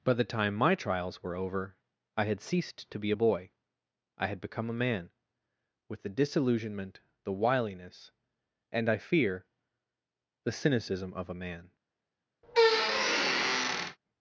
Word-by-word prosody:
By 130 - +4
the 120 0 +2
time 105 -4 -1
my 125 - +5
trials 90 - -3
were 90 -1 -6
over 95 +1 -5 0.4
I 110 - +2
had 105 -1 -2
ceased 175 +8 -4
to 105 - -8
be 105 0 -2
a 105 +1 0
boy. 105 -5 +2 0.7
I - - 0
had - - -6
become 115 0 -6
a 115 +1 -4
man, 115 -8 -1 0.8
with - - -11
the - - -7
disillusionment, 115 - -1 0.2
the 100 - -4
wiliness, 105 -4 -1 0.6
and, 115 0 +1
I 110 - +3
fear, 95 - +1 1.0
the - - -1
cynicism 95 -10 -1
of 95 -1 -7
a 90 - -7
man. 90 -1 -10
105 Hz, 135 wpm, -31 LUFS, 95-115 Hz, 1.0 s, my